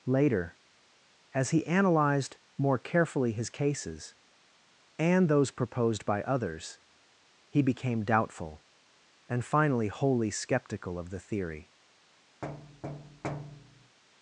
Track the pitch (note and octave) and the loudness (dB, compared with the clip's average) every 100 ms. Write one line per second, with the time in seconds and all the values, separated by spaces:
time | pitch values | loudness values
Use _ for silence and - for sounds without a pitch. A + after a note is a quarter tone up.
0 | - C3 D3 G#2 F2 - _ _ _ _ | 0 2 4 2 -2 -10 _ _ _ _
1 | _ _ _ C3+ C3 E3 - F3+ G3 D#3+ | _ _ _ -2 0 0 2 2 4 4
2 | C#3+ C#3+ C3 - _ - C#3 B2+ - F3 | 4 2 -2 -10 _ -2 0 0 2 2
3 | D#3+ D3 A#2+ G#2+ A2+ - C#3+ D3 F#2 D#2 | 2 2 0 -2 -6 -2 -2 -2 -8 -12
4 | - _ _ _ _ _ _ _ _ - | -16 _ _ _ _ _ _ _ _ 0
5 | E3 F3+ F3 D3 C#3 - B2 - A#2 A2 | 2 4 6 4 4 0 -4 0 0 0
6 | - G#2 - C3+ G2 D#2+ - - _ _ | -2 -2 0 -2 -2 -6 -14 -18 _ _
7 | _ _ _ _ _ D3 C3 A#2+ B2+ A2+ | _ _ _ _ _ 0 2 0 -2 -2
8 | G#2+ A2 A2 - E2 D#2 _ _ _ _ | 2 2 0 -8 -12 -12 _ _ _ _
9 | _ _ - B2 - D3+ D3+ B2 G#2+ - | _ _ -6 -6 0 2 2 2 -2 0
10 | C#3 B2+ A2 - - C3 - G#2 G2 F2 | 0 2 0 -4 -2 -2 -2 -8 -8 -8
11 | F2 F#2 - G#2 E2+ D#2 F2+ _ _ _ | -8 -12 -6 -6 -6 -8 -16 _ _ _
12 | _ _ _ _ - D3 - - - - | _ _ _ _ -12 -12 -18 -14 -12 -12
13 | - - - - - - - - _ _ | -16 -10 -8 -8 -12 -18 -20 -20 _ _
14 | _ _ | _ _